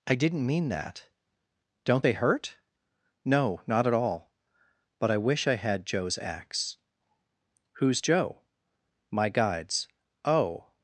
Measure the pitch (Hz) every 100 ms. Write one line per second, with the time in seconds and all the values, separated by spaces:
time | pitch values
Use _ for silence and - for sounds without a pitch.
0 | - 127 156 165 123 160 156 80 - -
1 | - _ _ _ _ _ _ _ - 127
2 | 131 107 123 254 - - _ _ _ _
3 | _ _ 131 139 127 87 - 113 120 117
4 | 120 85 _ _ _ _ _ _ _ _
5 | 110 107 113 147 - 117 104 98 90 101
6 | 92 - 87 82 - - - - _ _
7 | _ _ _ _ _ _ _ - 135 127
8 | - 175 123 - _ _ _ _ _ _
9 | _ 104 107 120 107 82 80 - - _
10 | _ _ - 160 95 85 - _